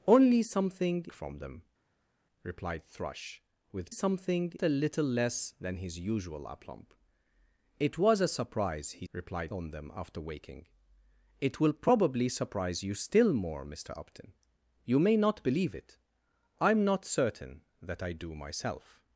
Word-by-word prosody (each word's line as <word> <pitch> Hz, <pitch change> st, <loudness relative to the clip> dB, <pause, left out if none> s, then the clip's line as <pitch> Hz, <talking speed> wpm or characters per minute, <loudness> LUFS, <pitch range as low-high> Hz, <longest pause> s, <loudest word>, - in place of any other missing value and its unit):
"Only 245 Hz, +2 st, +9 dB
something 190 Hz, -5 st, -1 dB
from 70 Hz, -1 st, -11 dB
them," 70 Hz, -3 st, -13 dB, 0.8 s
replied -, -, -7 dB
Thrush, -, -, -10 dB, 0.3 s
with 95 Hz, -, -9 dB
something 190 Hz, -5 st, -1 dB
a 170 Hz, -, +3 dB
little 150 Hz, +2 st, +1 dB
less 120 Hz, -1 st, 0 dB
than 90 Hz, 0 st, -6 dB
his 90 Hz, -2 st, -8 dB
usual 90 Hz, -6 st, -5 dB
aplomb. -, -, -14 dB, 0.9 s
"It 145 Hz, +2 st, 0 dB
was 210 Hz, +2 st, +5 dB
a 180 Hz, -, +5 dB
surprise 100 Hz, -, -3 dB
he 90 Hz, -, -12 dB
replied 90 Hz, -2 st, -7 dB
on 85 Hz, -5 st, -7 dB
them 75 Hz, -1 st, -12 dB
after -, -, -10 dB
waking; 80 Hz, -2 st, -12 dB, 0.7 s
it 135 Hz, +2 st, -2 dB
will 155 Hz, -1 st, +6 dB
probably 150 Hz, -, +3 dB
surprise 100 Hz, -8 st, -3 dB
you 100 Hz, +1 st, -4 dB
still 210 Hz, -, +5 dB
more, 80 Hz, -8 st, -3 dB
Mister 75 Hz, +1 st, -11 dB
Upton. -, -, -16 dB, 0.5 s
You 130 Hz, +3 st, +3 dB
may 210 Hz, +8 st, +6 dB
not 215 Hz, -1 st, +3 dB
believe 165 Hz, +6 st, +1 dB
it. -, -, -15 dB, 0.6 s
I'm 205 Hz, +5 st, +5 dB
not 195 Hz, -1 st, +2 dB
certain 70 Hz, +3 st, -1 dB, 0.2 s
that -, -, -8 dB
I 90 Hz, -, -4 dB
do 80 Hz, -1 st, -10 dB
myself. 75 Hz, -1 st, -8 dB
125 Hz, 145 wpm, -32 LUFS, -, 0.9 s, Only